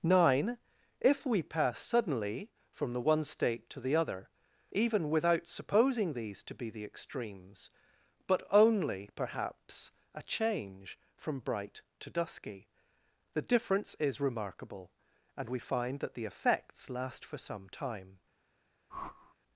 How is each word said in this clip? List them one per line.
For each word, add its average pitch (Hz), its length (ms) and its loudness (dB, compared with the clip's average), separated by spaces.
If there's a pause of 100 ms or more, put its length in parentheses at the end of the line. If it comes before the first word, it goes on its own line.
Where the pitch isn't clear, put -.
Nine, 175 540 6 (420)
If 277 280 4
we 214 160 2
pass 139 360 0
suddenly 147 720 0 (220)
from 123 220 -4
the 123 80 -2
one 151 220 2
state 120 460 -2
to - 100 -10
the 127 160 0
other, 113 340 -2 (420)
even 208 400 0
without 160 360 2
supposing 220 680 2
these 113 300 -6
to - 120 -10
be 113 160 -6
the 107 120 -8
extremes, 101 880 -10 (560)
but - 160 2 (100)
only, 190 640 6
perhaps, - 760 -6 (240)
a - 80 -8
change 101 760 -4 (180)
from 143 240 -4
bright 104 420 -2 (180)
to - 100 -12
dusky, 117 580 -6 (680)
the 151 80 0
difference - 560 0
is 143 220 0
remarkable, 107 680 -4 (460)
and 117 140 -6
we 127 80 -2
find 127 420 -2
that - 140 -4
the 117 100 -6
effects - 640 -2
last 127 380 -8
for 131 120 -8
some 98 300 -8
time. 98 520 -8 (1400)